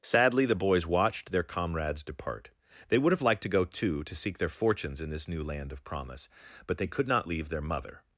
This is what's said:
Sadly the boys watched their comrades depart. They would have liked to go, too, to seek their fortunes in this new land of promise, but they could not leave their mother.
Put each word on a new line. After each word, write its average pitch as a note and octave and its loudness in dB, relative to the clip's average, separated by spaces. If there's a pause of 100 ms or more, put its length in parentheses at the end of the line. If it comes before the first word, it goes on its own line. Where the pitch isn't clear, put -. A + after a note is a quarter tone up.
Sadly B2+ 4
the A2+ 4
boys F2+ 4
watched F#2 2
their F2+ 2
comrades D#2+ -2
depart. - -8 (380)
They A2+ 4
would D3 4
have F3+ 2
liked A2+ 2
to G2+ -4
go, F#2+ 4
too, E2+ -2
to - -8
seek - -2
their F2 0
fortunes D#2+ 0
in D#2+ -6
this D#2 -4
new E2 -4
land D2 -6
of C#2 -12
promise, C2 -8 (380)
but - 0
they G2 -2
could B2 -2
not B2+ 2
leave D#2+ -4
their D#2 -2
mother. D2+ -6 (140)